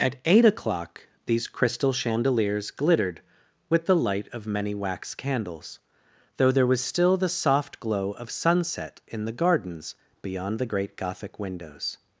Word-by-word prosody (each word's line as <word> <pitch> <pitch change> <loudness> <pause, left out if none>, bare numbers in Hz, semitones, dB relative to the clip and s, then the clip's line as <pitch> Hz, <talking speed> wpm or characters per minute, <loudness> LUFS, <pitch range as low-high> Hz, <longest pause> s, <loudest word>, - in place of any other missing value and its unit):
At 130 - +2
eight 215 +8 +8
o'clock 85 - +1 0.3
these 115 0 +1
crystal 125 +2 +1
chandeliers 115 -4 0
glittered 140 - +1 0.5
with 165 0 +3
the 190 - +5
light 100 - 0
of 110 -3 -9
many 105 0 -2
wax 100 -2 -5
candles, 110 - -5 0.6
though 130 - +5
there 130 -1 +4
was 125 0 +2
still 180 +6 +3
the 185 -1 0
soft 145 -5 +1
glow 100 -3 -2
of 120 +2 -11
sunset 170 0 0
in 110 -1 -6
the 115 +1 -6
gardens 95 - 0 0.3
beyond 95 +3 -4
the 130 - -1
great 100 -4 -3
gothic 95 +2 -7
windows. 90 -7 -6
115 Hz, 150 wpm, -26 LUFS, 100-140 Hz, 0.6 s, eight